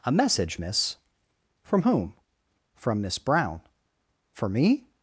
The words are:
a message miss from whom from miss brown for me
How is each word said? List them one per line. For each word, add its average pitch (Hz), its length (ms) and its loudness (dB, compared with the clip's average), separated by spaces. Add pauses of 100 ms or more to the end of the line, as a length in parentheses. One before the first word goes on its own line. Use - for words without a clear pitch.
a 123 80 -2
message 156 480 0
miss - 400 -4 (640)
from 190 200 0
whom 156 340 0 (600)
from 107 260 -2
miss 98 180 -6
brown 131 420 -2 (720)
for - 160 -4
me 165 400 2 (140)